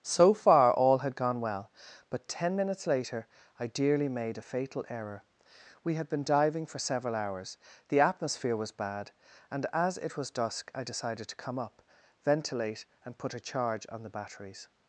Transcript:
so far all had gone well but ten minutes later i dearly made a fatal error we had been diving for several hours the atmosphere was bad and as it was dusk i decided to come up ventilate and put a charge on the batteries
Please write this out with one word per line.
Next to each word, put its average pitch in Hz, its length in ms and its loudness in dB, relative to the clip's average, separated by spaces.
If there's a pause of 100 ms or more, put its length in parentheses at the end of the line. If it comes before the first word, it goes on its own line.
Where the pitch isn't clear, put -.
so 185 300 8
far 151 400 8
all 131 260 6
had 135 160 -4
gone 123 260 -2
well 104 280 -4 (400)
but - 180 -6
ten 175 280 -4
minutes 196 320 -2
later 127 400 -2 (320)
i 120 80 -4
dearly 143 420 2
made 113 300 -4
a - 20 -12
fatal 131 480 -6
error 107 360 -10 (600)
we 165 120 0
had 160 120 -4
been 143 160 -2
diving 151 420 2
for - 120 -14
several 123 360 -2
hours 101 440 -6 (320)
the 143 100 4
atmosphere 143 560 0
was 107 160 -6
bad 101 400 -8 (400)
and 175 220 -4
as 180 240 -2
it - 180 -8
was 139 140 -6
dusk - 440 -6
i 131 100 -8
decided 113 440 -8
to - 80 -16
come 127 220 -8
up 117 240 -10 (420)
ventilate 123 640 0 (180)
and 123 140 -14
put 123 160 -6
a 117 80 -10
charge 117 500 -4
on 113 100 -12
the 107 80 -12
batteries 101 600 -14 (180)